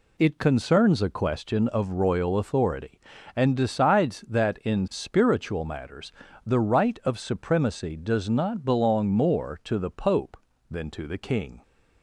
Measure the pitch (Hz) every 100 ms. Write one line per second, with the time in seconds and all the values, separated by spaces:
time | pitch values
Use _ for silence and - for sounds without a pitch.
0 | _ _ 160 - 151 127 - 175 226 123
1 | 98 - 87 78 - 110 113 110 95 92
2 | 95 90 87 98 98 135 110 67 - _
3 | - - - - 131 131 127 - 135 208
4 | 156 - - 113 107 101 113 104 95 -
5 | - 180 247 131 - 90 80 73 65 67
6 | - - - - 110 123 107 127 226 226
7 | - 117 - 110 - 165 127 - 85 80
8 | 92 113 95 117 185 226 131 120 117 110
9 | 104 101 165 113 64 78 - 110 90 -
10 | 196 180 65 - _ _ _ 82 78 -
11 | 76 90 - 123 69 64 _ _ _ _